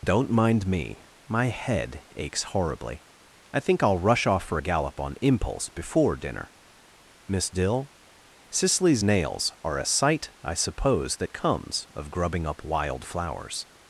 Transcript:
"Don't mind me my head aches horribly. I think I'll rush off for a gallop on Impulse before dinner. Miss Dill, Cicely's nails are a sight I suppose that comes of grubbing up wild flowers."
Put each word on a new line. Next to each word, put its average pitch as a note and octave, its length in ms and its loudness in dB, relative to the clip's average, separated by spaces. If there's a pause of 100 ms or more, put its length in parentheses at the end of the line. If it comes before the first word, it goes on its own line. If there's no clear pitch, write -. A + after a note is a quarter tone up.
"Don't G2+ 280 2
mind A2+ 340 4
me D#2+ 380 -2 (240)
my A#2 200 0
head D2+ 540 -4 (140)
aches - 280 -6
horribly. C#2+ 600 -4 (480)
I B2+ 60 0
think F3+ 240 2
I'll G2+ 160 4
rush G#2+ 260 4
off F#2+ 180 2
for - 140 -4
a D#2 60 0
gallop D2+ 400 -2
on C#2 200 -6
Impulse - 480 0
before G2 460 0
dinner. B1+ 380 -8 (760)
Miss F#2+ 220 0
Dill, G#2 420 0 (580)
Cicely's F3+ 540 4
nails F2+ 520 2 (120)
are C#2+ 140 0
a C2+ 80 -2
sight - 460 2 (120)
I D2+ 80 -4
suppose F2+ 640 0
that - 160 -6
comes - 600 -2
of D2 160 -8
grubbing E2+ 360 0
up D2+ 160 -6
wild D2 420 -2
flowers." - 640 -6 (240)